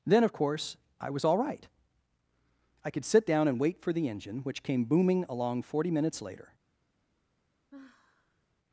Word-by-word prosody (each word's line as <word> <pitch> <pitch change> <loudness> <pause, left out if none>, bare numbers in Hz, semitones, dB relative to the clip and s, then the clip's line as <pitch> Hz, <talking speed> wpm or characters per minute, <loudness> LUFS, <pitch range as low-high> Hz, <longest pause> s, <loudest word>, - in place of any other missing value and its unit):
Then, 220 +4 +7
of 220 - +2
course, 150 0 -2 0.2
I - - -7
was 140 0 -3
all - - +5
right. - - -4 1.2
I - - -4
could 150 -4 -6
sit 220 - +6
down 155 -2 +3
and 130 -5 0
wait 155 +6 0
for 175 - -1
the 165 -4 -1
engine, 100 +2 -9
which 135 -1 -7
came 130 -4 0
booming 180 +6 +3
along 120 -1 -3
forty 155 +4 -2
minutes 160 +1 -1
later. - - -14
150 Hz, 160 wpm, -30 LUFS, 130-170 Hz, 1.2 s, Then